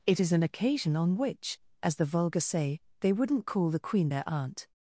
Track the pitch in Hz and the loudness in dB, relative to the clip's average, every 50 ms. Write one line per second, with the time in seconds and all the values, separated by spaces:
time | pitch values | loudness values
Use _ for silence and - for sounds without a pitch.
0 | _ - 185 - 185 165 170 165 165 156 - - 202 254 294 277 - 160 151 160 | _ 2 2 2 4 2 4 2 2 0 -2 -2 0 0 0 0 0 0 0 2
1 | 165 175 185 208 277 247 - _ - - - _ - - - _ - 175 151 - | 2 2 2 0 -2 -4 -4 _ -10 -12 -12 _ -16 -20 -16 _ -4 -4 0 0
2 | 160 143 165 170 175 170 - 175 - - - 170 147 139 143 - _ - _ _ | -2 0 2 0 0 2 0 -2 -2 0 -2 -2 0 -2 -4 -6 _ -20 _ _
3 | - 190 196 208 269 247 285 247 - - - 202 170 165 156 156 - - - 202 | 0 0 2 2 2 0 0 -2 -2 -2 0 0 0 2 0 -2 -2 0 2 2
4 | 165 143 143 139 - - 156 147 135 131 135 - - _ _ _ _ | 2 2 0 -2 -2 -2 -4 -2 -4 -4 -8 -12 -16 _ _ _ _